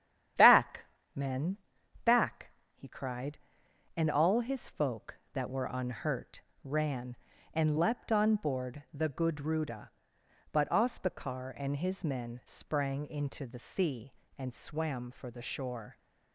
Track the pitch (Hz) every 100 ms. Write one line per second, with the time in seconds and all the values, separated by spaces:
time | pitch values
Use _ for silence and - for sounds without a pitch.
0 | _ _ _ - 226 185 - - - _
1 | _ 139 139 131 160 202 _ _ _ -
2 | - 240 127 - - _ _ _ 135 -
3 | 131 123 139 - _ _ _ _ _ -
4 | 160 143 170 226 233 269 - - 143 113
5 | - - _ 131 127 131 127 127 123 120
6 | 156 123 - - _ _ 139 151 151 131
7 | 123 123 _ _ - 160 156 151 175 247
8 | - 214 214 214 151 131 127 131 - 139
9 | 156 135 165 147 143 160 151 110 - _
10 | _ _ _ _ - 151 147 185 240 -
11 | 180 - 135 127 131 - 139 143 180 190
12 | 156 131 117 120 - - - 147 139 139
13 | 147 147 143 - 123 120 - - 175 123
14 | 131 - _ - 131 - - 151 160 127
15 | 123 - 123 120 117 - 127 123 107 -
16 | _ _ _